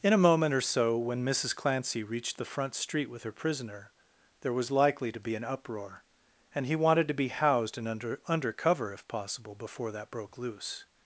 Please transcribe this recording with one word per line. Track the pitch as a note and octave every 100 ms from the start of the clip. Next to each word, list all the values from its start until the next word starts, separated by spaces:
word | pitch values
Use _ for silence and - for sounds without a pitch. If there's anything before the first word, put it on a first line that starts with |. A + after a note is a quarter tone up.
In | G3+
a | G#3+ F3
moment | D#3+ D#3
or | C3+
so, | - C3 A#2 A#2
when | A#2+ B2
Missus | B2+ C3+ B2
Clancy | - C#3+ C3 B2 A#2
reached | G#2+ A#2 A#2 -
the |
front | B2 - C3+
street | - - D#3 C3+
with | A#2
her | A2+
prisoner, | - D#3+ C#3+ A#2 G#2 G2+ _ _ _ _ _
there | C3+
was | B2 B2
likely | C3+ C#3+ C#3 A#2+
to | A2
be | G#2+
an | A2
uproar, | A#2 C3 - A2 G2+ F#2+ _ _ _ _ _
and | C#3+
he | C3
wanted | D#3 D#3+ D#3+ D#3
to |
be | C#3+ C3+
housed | - D3+ B2+ A2 -
and | A2+
under | A2 A#2 B2+ -
under | E3 C3
cover | - E3 E3 G#2+
if | G2 -
possible | A2 G2+ - A2
before | G#2 A2 - A2+
that | G#2 G#2+
broke | A#2+ G#2 -
loose. | A#2+ G2+ - - - _